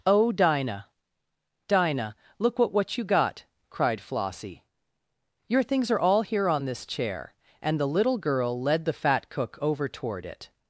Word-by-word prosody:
"Oh, 205 +5 +5
Dinah! 135 - +1 0.8
Dinah! 150 - +2 0.2
Look 235 +3 +1
what 240 -3 +3
what 205 +1 0
you 240 - -3
got!" - - +1 0.2
cried - - 0
Flossie. - - -6 0.8
"Your 260 +4 +3
things 260 -2 0
are 230 - +3
all 195 +5 +5
here 200 -3 0
on 150 -4 +1
this 125 -4 -6
chair," - - -5 0.3
and 155 0 0
the 140 - +1
little 215 - +2
girl 125 -6 -1
led 155 +4 +1
the 160 - 0
fat 140 -3 +1
cook 130 -5 -5
over 150 -1 0
toward 105 -10 -7
it. - - -13
160 Hz, 165 wpm, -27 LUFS, 135-210 Hz, 0.8 s, Oh